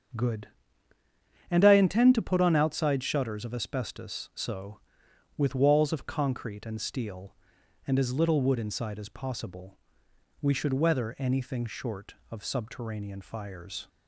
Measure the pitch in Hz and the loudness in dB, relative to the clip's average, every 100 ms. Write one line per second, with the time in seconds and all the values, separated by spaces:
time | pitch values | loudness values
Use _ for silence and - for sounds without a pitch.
0 | _ 113 120 110 107 _ _ _ _ _ | _ -2 -2 -2 -8 _ _ _ _ _
1 | _ _ _ _ - 175 202 202 190 214 | _ _ _ _ 0 6 8 8 6 6
2 | 247 254 - 180 180 156 156 - 156 139 | 6 6 2 2 4 4 2 0 0 0
3 | - 147 120 107 110 117 - 135 117 - | 0 -2 -2 -4 -6 -6 -4 -6 -6 -10
4 | 101 - - - - 98 98 101 _ _ | -12 -12 -14 -10 -6 -6 -8 -14 _ _
5 | _ _ _ - 139 131 139 151 151 156 | _ _ _ -2 0 4 4 6 2 -2
6 | - - 139 123 117 104 117 110 - 135 | -4 -2 0 -2 -6 -8 -6 -6 -4 -4
7 | 110 92 98 _ _ _ _ _ - 135 | -4 -8 -14 _ _ _ _ _ 0 2
8 | 127 127 165 151 131 123 107 - 110 104 | 2 2 2 4 2 0 -2 -4 -6 -6
9 | 104 - 131 123 95 90 95 _ _ _ | -10 -8 -6 -6 -8 -10 -16 _ _ _
10 | _ _ _ _ 143 139 147 131 165 143 | _ _ _ _ 0 0 0 2 2 2
11 | 113 - 131 131 123 123 117 - 123 98 | -2 -2 0 0 -2 -6 -6 -6 -6 -6
12 | - - _ 110 - 127 110 - 117 107 | -10 -20 _ -10 -6 -6 -6 -8 -6 -6
13 | 101 98 - 110 101 90 90 - - _ | -6 -10 -8 -10 -8 -10 -12 -12 -14 _